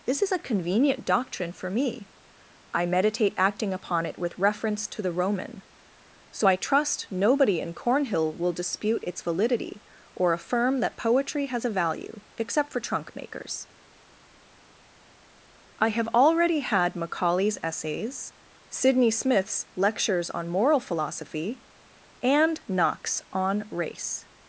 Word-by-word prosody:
This 260 +3 0
is 405 0 +1
a 370 - +1
convenient 235 - +1
doctrine 180 -9 -1
for 185 - -7
me 235 -1 -2 0.6
I 175 - +2
meditate 205 +4 +2
acting 195 +1 +1
upon 175 -3 -2
it - - -7
with 175 -1 -4
reference 210 +2 0
to 215 - -7
the 185 -3 -1
Roman, 195 +4 -3 0.7
so 205 - +1
I 190 -1 +7
trust 285 +9 +1
nobody 205 - +3
in 170 - -6
Cornhill 230 - +1
will 175 +1 -1
dispute 210 +6 -2
its 180 - -6
validity 210 +5 -1 0.3
or 180 -2 +2
affirm 245 +9 0
that 240 - -1
'poetry' 275 +4 +1
has 245 -2 -3
a 240 - 0
value, 190 +3 -2 0.2
except 285 +6 -1
for - - -2
trunk - - -4
makers. - - -8 2.1
"I 220 - +4
have 225 +1 -1
already 325 +6 +5
had 195 -10 +1
'Macaulay's 180 +4 0
Essays,' 165 - -4 0.4
'Sidney 255 -2 +4
Smith's 225 -3 +1
Lectures 190 -2 +1
on 170 - -5
Moral 235 - +3
Philosophy,' 160 - -5 0.6
and 305 +5 +3
'Knox 185 -3 0
on 195 +2 -1
Race.' 170 -2 -4
210 Hz, 130 wpm, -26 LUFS, 180-250 Hz, 2.1 s, I